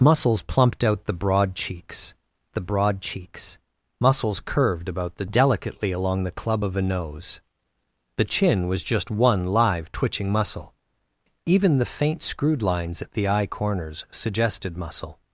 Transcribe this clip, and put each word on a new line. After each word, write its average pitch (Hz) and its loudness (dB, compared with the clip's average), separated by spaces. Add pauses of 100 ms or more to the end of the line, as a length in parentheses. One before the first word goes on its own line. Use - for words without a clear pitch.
Muscles 131 4
plumped - 2
out 107 0
the 87 -4
broad 98 2
cheeks - -8 (380)
the 95 -6
broad 101 2
cheeks; - -12 (400)
muscles 117 2
curved 90 -2
about 90 -4
the 101 -4
delicately 113 2
along 92 0
the 90 -4
club 110 -2
of 95 -2
a 98 0
nose. 87 -4 (760)
The 110 2
chin 107 2
was 92 0
just - -2
one 107 4
live, 95 0
twitching 98 -2
muscle. 104 -2 (720)
Even 175 4
the 123 0
faint 151 -2
screwed 143 0
lines 87 -2
at - -10
the 101 0
eye 104 2
corners 90 -4
suggested 104 -4
muscle. 82 -10 (140)